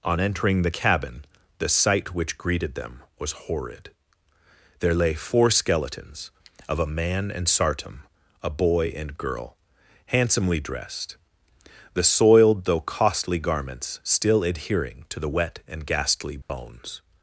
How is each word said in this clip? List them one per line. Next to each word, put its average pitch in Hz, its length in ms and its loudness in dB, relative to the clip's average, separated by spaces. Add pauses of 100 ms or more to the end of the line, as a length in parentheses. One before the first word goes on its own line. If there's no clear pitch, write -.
On 87 160 0
entering 95 440 2
the 85 80 2
cabin 71 560 0 (320)
the 80 140 -2
sight 101 420 0
which 85 240 -4
greeted 82 380 -2
them 62 260 -10 (180)
was - 280 -8
horrid. 67 420 -8 (920)
There 85 140 4
lay 85 200 2
four 117 340 4
skeletons, - 800 -2 (380)
of 78 100 -2
a 78 140 -2
man 90 380 -4
and 90 160 -6
sartum, - 540 -2 (420)
a 76 80 -4
boy 82 380 2
and 73 280 -10
girl, 60 400 -8 (560)
handsomely 104 480 2
dressed; - 560 -10 (760)
the 90 80 0
soiled 110 640 8
though 82 180 0
costly - 540 0
garments 71 640 -4
still 107 420 2
adhering 85 640 -4
to - 100 -10
the 76 140 -4
wet 82 380 -2
and 80 180 -10
ghastly 71 520 -4
bones. 60 640 -12 (200)